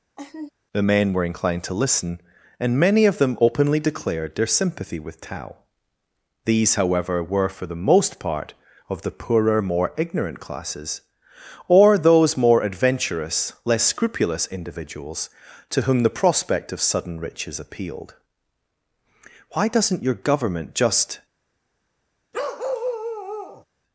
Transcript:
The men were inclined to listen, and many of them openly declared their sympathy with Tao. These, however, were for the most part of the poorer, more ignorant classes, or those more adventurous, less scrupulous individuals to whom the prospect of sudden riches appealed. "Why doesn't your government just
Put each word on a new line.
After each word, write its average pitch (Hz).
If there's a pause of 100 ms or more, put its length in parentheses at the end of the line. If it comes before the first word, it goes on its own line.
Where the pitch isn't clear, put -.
(720)
The 104
men 101
were 92
inclined 87
to 92
listen, 92 (380)
and 123
many 208
of 196
them 131
openly 143
declared 90
their 110
sympathy -
with 78
Tao. 71 (880)
These, 113
however, 90
were 95
for -
the 82
most 139
part 78 (360)
of 95
the 92
poorer, 110
more 90
ignorant 135
classes, 76 (680)
or 202
those 160
more 120
adventurous, 95 (120)
less 117
scrupulous 107
individuals 80 (400)
to 131
whom 127
the 113
prospect -
of 90
sudden 87
riches 78
appealed. - (1400)
"Why 190
doesn't 196
your 123
government 101
just - (2750)